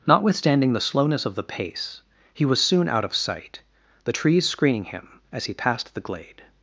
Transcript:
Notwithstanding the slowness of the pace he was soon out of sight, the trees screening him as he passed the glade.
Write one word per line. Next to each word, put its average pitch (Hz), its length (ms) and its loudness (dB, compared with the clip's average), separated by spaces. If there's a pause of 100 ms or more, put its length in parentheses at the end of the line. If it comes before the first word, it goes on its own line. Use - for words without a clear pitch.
Notwithstanding 151 640 4
the 107 80 0
slowness 139 440 0
of 101 100 -4
the 101 80 -4
pace - 580 -10 (320)
he 151 120 0
was 131 160 2
soon 180 260 2
out 113 180 0
of - 100 -8
sight, - 460 -8 (440)
the 120 80 -2
trees 165 360 2
screening 120 380 0
him - 360 -14 (120)
as 123 120 -8
he 107 80 -8
passed - 420 -2
the - 60 -6
glade. - 420 -10 (200)